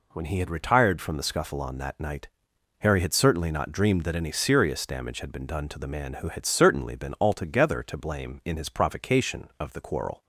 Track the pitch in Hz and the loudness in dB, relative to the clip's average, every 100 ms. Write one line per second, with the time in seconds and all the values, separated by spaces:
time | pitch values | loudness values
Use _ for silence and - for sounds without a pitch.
0 | _ 85 82 95 90 80 - 123 113 82 | _ -8 -2 -2 -2 -4 4 6 6 2
1 | - 76 - - 76 71 67 65 67 - | -2 -4 -2 -4 -4 -4 -4 -4 -8 -6
2 | 76 73 - _ _ _ _ _ 107 98 | -6 -6 -10 _ _ _ _ _ 4 4
3 | 87 - 135 85 85 78 67 78 104 92 | 4 4 4 4 0 -2 -4 2 4 4
4 | 80 82 80 - - 139 87 64 - 65 | 0 -2 -4 -2 2 4 4 0 -6 -6
5 | 62 62 71 69 65 78 73 69 69 73 | -6 -8 -10 -8 -6 -6 -6 -8 -6 -6
6 | 69 65 82 - - - 180 69 58 62 | -6 -6 -6 -4 -2 6 6 6 -4 -8
7 | 69 - 104 101 82 90 151 64 - 78 | -8 0 2 2 0 2 2 0 -6 -6
8 | 80 71 64 67 - 80 73 - 82 - | -6 -6 -8 -8 -6 -4 -6 0 0 0
9 | - 131 - - - _ 65 - - 73 | 0 0 0 -8 -14 _ -10 -10 -6 -4
10 | 50 - | -4 -8